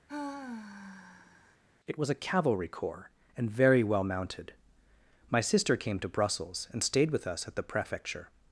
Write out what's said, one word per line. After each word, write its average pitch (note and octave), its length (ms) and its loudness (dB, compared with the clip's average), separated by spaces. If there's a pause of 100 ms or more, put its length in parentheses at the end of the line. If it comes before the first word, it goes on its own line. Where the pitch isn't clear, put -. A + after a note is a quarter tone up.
(1800)
It - 140 -8
was C#3+ 100 0
a C#3 60 0
cavalry A#2 540 0
corps - 420 -8 (260)
and A#2 140 -2
very B2+ 320 6
well G2+ 220 2
mounted. F#2 480 -4 (760)
My A#2 120 4
sister F#3+ 340 4
came G#2 240 -2
to F#2+ 100 -4
Brussels - 640 -2
and A#2 100 -4
stayed D3+ 300 2
with C3 160 0
us F2+ 200 -6
at - 100 -8
the G2 60 -2
Prefecture. - 680 -6 (220)